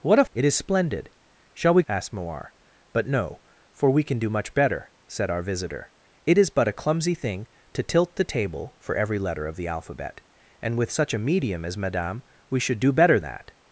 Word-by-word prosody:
"What - - +5
a. 280 - +8
"It 125 - +1
is 145 - +5
splendid!" 185 -5 0 0.5
"Shall 170 0 +4
we?" 180 0 +7
asked - - -3
Moir. 85 -8 -9 0.4
"But - - +1
no, - - -2 0.3
for 140 - +2
we 150 +3 +5
can 140 -4 -3
do 110 -1 -1
much 105 -1 -3
better," 140 -1 +1 0.2
said 95 - -3
our 85 0 -2
visitor. 90 -1 -6 0.3
"It 170 +5 +6
is 200 -3 +8
but 115 - +2
a 105 - -3
clumsy 165 +3 +1
thing 110 - -6 0.3
to - - -1
tilt 175 +1 +2
the 190 - +2
table 115 - -5
for - - -4
every 105 0 0
letter 85 -6 -4
of 80 +1 -7
the 90 -1 -6
alphabet, 80 -1 -8 0.4
and 115 +1 -2
with 120 -1 0
such 155 -2 0
a 110 - -1
medium 110 - -1
as 90 - -6
madame 95 +3 -4 0.2
we 130 -1 0
should 125 -3 0
do 135 +1 +4
better 165 +4 +7
that." - - -12
115 Hz, 210 wpm, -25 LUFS, 95-155 Hz, 0.5 s, a